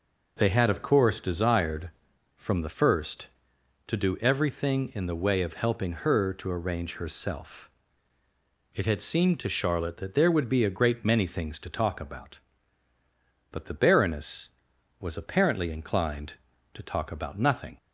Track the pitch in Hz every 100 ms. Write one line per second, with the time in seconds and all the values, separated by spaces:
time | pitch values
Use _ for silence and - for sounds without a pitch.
0 | _ _ _ - 101 110 117 98 - 143
1 | 117 104 - 85 113 113 82 78 85 _
2 | _ _ _ _ - 92 78 - 147 85
3 | 76 - - _ _ _ _ _ - 104
4 | 101 90 120 139 147 - 143 135 127 104
5 | 90 85 98 95 85 - 117 110 92 85
6 | 156 120 95 92 95 90 85 85 87 -
7 | 82 - - 78 - - - _ _ _
8 | _ _ _ _ _ _ _ - 98 101
9 | - 165 180 151 98 - 90 87 85 -
10 | 95 139 170 160 123 127 104 92 120 120
11 | 104 113 90 - 80 76 85 - 107 -
12 | 71 67 60 - _ _ _ _ _ _
13 | _ _ _ _ _ 80 - 73 139 185
14 | 92 76 - - - _ _ _ _ _
15 | 90 90 - 185 185 101 87 78 - 101
16 | 80 73 73 - _ _ _ - - 82
17 | 80 78 76 85 139 127 67 - _